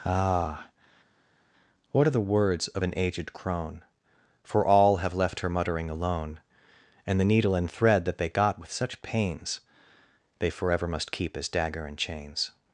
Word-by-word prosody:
Ah, 90 -4 0 1.3
what 140 +2 +5
are 155 - +3
the 120 - +3
words 100 -4 +2
of 95 - -4
an 90 -1 -1
aged 90 -1 -3
crone? 85 -4 -6 0.6
For - - +1
all 100 0 +7
have 90 0 -3
left 90 -1 -1
her 90 - -1
muttering 85 -2 -2
alone; 80 -2 -4 0.7
And 95 -1 +1
the 95 +2 +4
needle 110 -3 +4
and 90 -2 0
thread 105 -1 +4
that 90 -1 -3
they 85 -2 -1
got 100 +3 +2
with - - -16
such 125 -2 -5
pains, 100 -9 -3 0.8
They - - +1
forever 85 -1 -1
must 80 -3 -4
keep - - -4
as - - -3
dagger 80 -2 -2
and 75 +1 -12
chains. 75 -2 -3
90 Hz, 165 wpm, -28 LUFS, 85-100 Hz, 1.3 s, all